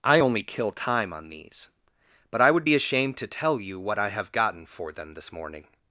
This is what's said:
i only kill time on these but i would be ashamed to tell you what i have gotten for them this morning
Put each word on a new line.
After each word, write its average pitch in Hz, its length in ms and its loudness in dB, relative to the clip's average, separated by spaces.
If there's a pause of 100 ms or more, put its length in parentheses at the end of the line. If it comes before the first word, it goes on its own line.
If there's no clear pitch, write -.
i 147 160 8
only 120 260 4
kill 110 280 -2
time 113 400 0
on 80 180 -12
these 78 380 -16 (640)
but 113 80 -2
i 131 120 8
would 160 140 2
be 151 120 4
ashamed 135 420 0
to 110 100 -8
tell 156 320 -2
you 95 200 -10
what 101 200 -2
i 104 100 0
have 101 220 -6
gotten 90 360 -2
for 80 260 -10
them 78 220 -14
this 78 180 -14
morning 78 320 -12 (260)